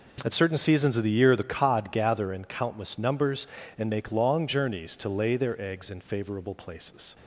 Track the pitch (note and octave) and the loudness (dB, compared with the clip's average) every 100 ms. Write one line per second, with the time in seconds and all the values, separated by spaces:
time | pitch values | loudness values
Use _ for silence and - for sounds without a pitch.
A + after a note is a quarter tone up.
0 | - - A#2 - E3 D#3 - D3+ C#3+ A#2 | -16 -6 -2 2 4 4 4 4 4 2
1 | G#2+ A2 C3 B2 B2+ - C#3 A#2 G2+ A2+ | 2 6 6 6 0 2 2 2 0 0
2 | A2 A2 F#2+ F#2+ F#2+ - A#2+ G#2+ F#2+ - | 2 2 -2 -4 -8 -4 -4 -4 -8 -2
3 | A#2 C#3 C#3+ C#3 - - - - A2 G#2+ | 0 2 0 -2 -8 -14 -16 -6 -2 -2
4 | - A2 B2 D#3 D3 C3+ C3+ F#2+ D#2+ - | -2 0 2 2 0 0 -2 -4 -8 -8
5 | G#2 G2 A2 B2 B2+ - G2 F#2+ F2+ F#2 | -4 0 0 0 -2 -4 -8 -8 -10 -12
6 | - G2+ G2 G2 F#2 F#2+ - E2 - - | -6 -6 -4 -6 -8 -10 -12 -10 -12 -10
7 | - - | -12 -12